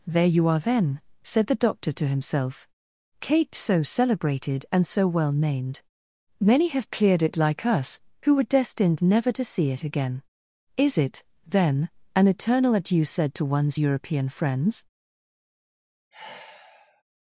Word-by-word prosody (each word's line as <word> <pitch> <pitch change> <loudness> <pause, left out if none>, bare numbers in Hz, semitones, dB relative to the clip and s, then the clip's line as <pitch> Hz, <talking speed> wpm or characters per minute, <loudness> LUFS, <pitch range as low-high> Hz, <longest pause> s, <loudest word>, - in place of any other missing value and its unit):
"There 170 +1 +2
you 170 -1 +3
are, 160 -1 +2
then," 170 - 0 0.2
said 220 -1 +2
the 270 +1 -2
doctor 215 -8 0
to 150 +1 -3
himself, 135 -1 -3 0.5
"cape 310 -1 0
so 180 -7 0
celebrated 145 - -1
and 180 -1 +3
so 195 +3 +2
well 165 -4 0
named! 140 -2 -2 0.6
Many 250 +12 +4
have 270 -6 -4
cleared 195 -5 +2
it 160 +1 0
like 155 +7 0
us 170 - 0 0.2
who 290 - +5
were 275 -1 +3
destined 220 - +1
never 220 +7 +3
to 255 +2 -3
see 180 - +1
it 130 +2 -6
again. 135 -3 -4 0.5
Is 275 0 +2
it, 140 -4 -1 0.2
then, 160 -4 +1 0.3
an 190 +1 +6
eternal 240 +6 +2
adieu 170 -4 +1
said 150 -2 0
to 155 - -3
one's 145 +1 0
European 140 -1 -1
friends? 145 - -2
170 Hz, 145 wpm, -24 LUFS, 145-220 Hz, 0.6 s, an